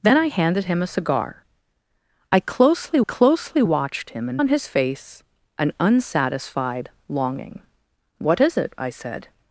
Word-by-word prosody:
Then 215 +7 +7
I 320 0 +3
handed 190 - 0
him 175 -1 -1
a 180 - -1
cigar. - - -3 0.9
I 190 - +6
closely 275 - +3
closely 270 +5 +3
watched 150 - -1
him 115 +1 -7
and 125 - -2
on 275 - +2
his 290 -1 +1
face 135 0 -3 0.3
an 150 -1 0
unsatisfied 135 - 0 0.2
longing. 135 -1 -5 0.6
"What 165 +3 +1
is 300 +5 +4
it?" - - -2
I - - -5
said. - - -10
175 Hz, 145 wpm, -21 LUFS, -, 0.9 s, Then